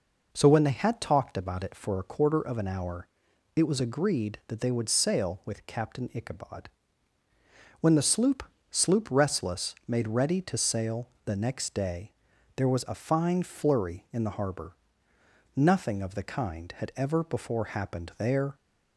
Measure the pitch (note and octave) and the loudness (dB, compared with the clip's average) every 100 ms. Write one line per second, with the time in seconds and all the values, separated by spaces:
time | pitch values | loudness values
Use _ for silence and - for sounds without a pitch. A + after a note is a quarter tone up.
0 | _ _ _ - D3 D#3 D3 B2 G#3 - | _ _ _ 4 8 8 6 2 0 -2
1 | - D3 B2 - F#2 F2+ F#2+ - - F#2+ | 2 2 2 -6 -6 -6 -6 -8 -4 -4
2 | - - D3 D#3 C3+ A#2 G2 F#2+ F2+ F2 | -6 0 2 2 -2 -4 -4 -4 -6 -8
3 | - _ _ _ _ - D#3+ C3+ A#2+ B2+ | -14 _ _ _ _ 0 0 0 -2 0
4 | G#3 D3+ G#2 G#2 - A2+ B2+ A#2+ A2 - | 0 0 -2 -6 -12 -4 -2 -2 0 0
5 | - F3+ F#2 F#2+ - G2+ - - A2 - | 2 0 -2 -4 -10 -12 -8 -6 -6 -6
6 | B2 - - - - - - _ _ _ | -8 -8 -10 -14 -12 -14 -16 _ _ _
7 | _ _ _ _ _ - - _ E3 D#3 | _ _ _ _ _ -20 -20 _ 6 6
8 | - - B3+ C4+ - _ _ - - G#3 | 4 2 2 2 -6 _ _ -2 2 2
9 | - B2+ C#3+ - F#2 F2 - - - A#2 | 4 4 4 2 -4 -4 -6 -10 -2 -2
10 | A2 A2+ C#3+ F#3+ F#3 A#2 - A#2 A2+ A2+ | 0 0 2 0 -2 -2 0 0 -2 -4
11 | B2 _ - G2+ A#2 C3 - - F#2 F2 | -8 _ -4 -2 -2 -2 -4 -2 -2 -4
12 | G#2 _ _ _ _ - C3 C3 - - | -12 _ _ _ _ 0 2 2 -2 -10
13 | - D#3+ E3+ F3+ F3 - D3 C3 F2+ F2+ | -2 0 2 0 -2 0 2 2 0 -6
14 | _ A#2+ A2 - G2 F#2 E2 _ _ _ | _ -4 -2 -2 -4 -4 -12 _ _ _
15 | _ _ _ _ _ - D3+ F#3+ - G2+ | _ _ _ _ _ 2 4 4 0 -4
16 | F#2+ G2 - - G#2+ D#2+ E2 - A2 - | -4 -6 -6 -4 -4 -6 -12 -8 -8 -4
17 | C#3 D#3+ D#3+ A#2 - A#2 G#2 G#2+ F#2+ F2 | -2 -2 -2 -6 -2 -4 -2 -4 -6 -8
18 | E2+ - A2 C3+ C#3 - _ _ _ | -10 -4 0 0 -2 -6 _ _ _